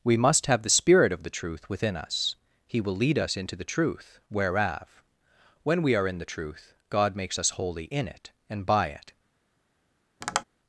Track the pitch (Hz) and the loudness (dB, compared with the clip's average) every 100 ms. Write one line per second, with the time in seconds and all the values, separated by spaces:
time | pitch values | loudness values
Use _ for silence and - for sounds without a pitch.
0 | 123 117 127 160 - 120 107 - - 180 | 4 4 6 4 2 0 4 2 6 6
1 | 113 85 76 - 87 80 - 98 110 90 | 6 2 -6 -8 -8 -8 -8 -2 -2 -2
2 | - - - - _ _ _ 120 101 95 | -8 -4 -4 -6 _ _ _ -2 -2 0
3 | 131 131 90 - 92 87 95 - 156 - | 2 2 0 -4 -6 -10 -6 -2 -2 -2
4 | - - _ 101 95 95 101 78 - _ | -14 -20 _ -2 0 0 -2 -4 -14 _
5 | _ _ _ _ _ _ 147 175 147 110 | _ _ _ _ _ _ -2 0 2 2
6 | 95 90 82 - 78 78 - _ _ 107 | 0 -4 -8 -8 -8 -10 -20 _ _ 0
7 | 104 98 92 - 87 - 92 82 82 143 | 0 -2 -6 -4 -4 -2 -6 -6 -6 -6
8 | 113 - - _ _ 104 95 107 82 - | -6 -10 -20 _ _ -8 2 2 2 -6
9 | - _ _ _ _ _ _ _ _ _ | -20 _ _ _ _ _ _ _ _ _
10 | _ _ - - - _ | _ _ -4 -4 -6 _